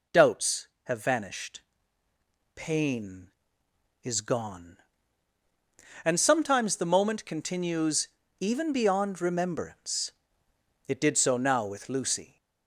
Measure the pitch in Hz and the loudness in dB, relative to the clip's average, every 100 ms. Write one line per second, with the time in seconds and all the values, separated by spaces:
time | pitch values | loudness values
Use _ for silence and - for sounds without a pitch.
0 | _ 180 139 98 - - - _ - 117 | _ 6 6 6 -4 -4 -10 _ -8 -4
1 | 135 123 95 - - - _ _ _ _ | 0 -2 -4 -12 -14 -16 _ _ _ _
2 | _ _ _ _ _ - - 156 151 120 | _ _ _ _ _ -14 -4 -2 0 -2
3 | 101 95 90 _ _ _ _ _ _ _ | -6 -14 -20 _ _ _ _ _ _ _
4 | 127 113 107 123 110 92 85 92 _ _ | -6 -6 -2 -4 -4 -12 -18 -20 _ _
5 | _ _ _ _ _ _ _ _ - - | _ _ _ _ _ _ _ _ -20 -4
6 | 165 170 - 311 302 262 214 - 175 180 | 0 2 4 4 4 2 2 -2 2 4
7 | 208 220 - 160 - 180 175 165 160 147 | 4 -2 -6 -8 -6 -4 -2 0 0 0
8 | - _ _ _ 190 247 330 254 214 190 | -4 _ _ _ -4 -2 -2 2 2 2
9 | 202 185 175 175 180 143 80 - - - | -2 -2 -2 0 -2 -4 -8 -10 -8 -6
10 | - _ _ _ _ _ _ _ - 135 | -6 _ _ _ _ _ _ _ -8 0
11 | 151 135 139 123 135 127 104 101 - 131 | 2 4 2 2 2 2 0 -8 -6 -4
12 | 120 - 85 _ _ _ | -2 -6 -8 _ _ _